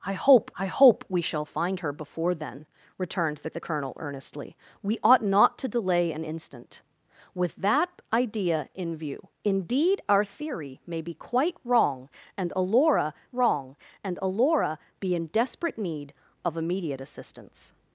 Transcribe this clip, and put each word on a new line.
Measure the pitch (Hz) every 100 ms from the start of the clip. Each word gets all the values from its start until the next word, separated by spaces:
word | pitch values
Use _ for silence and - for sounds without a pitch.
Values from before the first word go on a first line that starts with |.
"I | -
hope | 190 - 254 - -
I | 190
hope | - 269 - -
we | 185
shall | 165 156
find | 151 151 175 185
her | 156
before | 151 151 - 170
then," | 165 139 117 151 _ _ -
returned | 180 190 160 151
the | 160
the | 165
Colonel | - 151 139 -
earnestly. | 147 139 - 147 - - - -
"We | 202 226
ought | 220 254
not | 214 196 233 -
to | 247
delay | 233 185 175 170
an | 143
instant, | 165 160 - 123 - - _ _ _ _ -
with | 180 180 -
that | 190 262 349 - _
idea | 233 247 214 180 160 -
in | - 170
view. | 160 151 135 - _
Indeed, | 208 196 175 254 339 392 -
our | 202
theory | 208 - 302 214 143 135 -
may | 165
be | 160
quite | 160 - 240 330 -
wrong | 240 240 165 131 135 - - -
and | 175
Alora | 190 185 226 320 202 151 - _
wrong | 247 240 151 131 - - -
and | 196 175
Alora | 190 190 277 302 165 156 _ _
be | 190
in | 175 165
desperate | 220 247 - 330 -
need | 190 151 139 - _ _
of | 170 160
immediate | 165 190 170 131
assistance." | 131 - 127 - 107 - - _ _